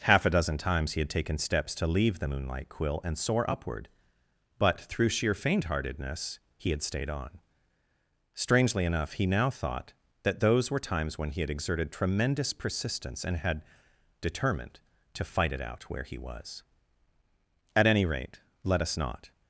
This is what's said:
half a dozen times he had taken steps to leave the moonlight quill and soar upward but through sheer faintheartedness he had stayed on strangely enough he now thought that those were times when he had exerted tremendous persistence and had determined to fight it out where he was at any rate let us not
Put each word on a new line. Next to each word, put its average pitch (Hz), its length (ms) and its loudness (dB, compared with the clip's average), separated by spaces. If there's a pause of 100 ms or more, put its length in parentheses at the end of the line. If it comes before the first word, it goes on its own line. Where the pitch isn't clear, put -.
half 101 240 6
a 92 60 6
dozen 82 260 4
times 82 360 0
he 80 80 -2
had 76 100 -2
taken 80 260 -2
steps - 380 -2
to - 100 -2
leave 95 320 2
the - 100 -4
moonlight 67 440 -6
quill 76 340 -2
and 82 160 -4
soar 113 320 0
upward 58 400 -6 (720)
but 92 200 4
through - 300 0
sheer 107 240 0
faintheartedness 71 1040 -4 (220)
he 92 100 -4
had 76 140 -2
stayed 69 260 -6
on 71 300 -8 (960)
strangely 123 500 4
enough 82 280 0
he 101 120 0
now 101 240 2
thought - 440 -6 (280)
that 98 180 0
those 117 300 4
were 139 100 -2
times 78 380 -2
when 76 140 -4
he 80 100 -4
had 71 80 -2
exerted 76 420 -2
tremendous 117 640 0
persistence - 720 -6
and 87 120 -2
had 78 260 -2 (580)
determined 85 600 -4 (340)
to - 100 -4
fight 80 280 0
it 65 100 -6
out 60 260 -12
where 64 140 -6
he 62 160 -10
was 62 420 -12 (1120)
at 107 120 8
any 107 180 6
rate 71 360 -4 (220)
let 90 200 2
us - 160 -2
not 71 320 -4 (200)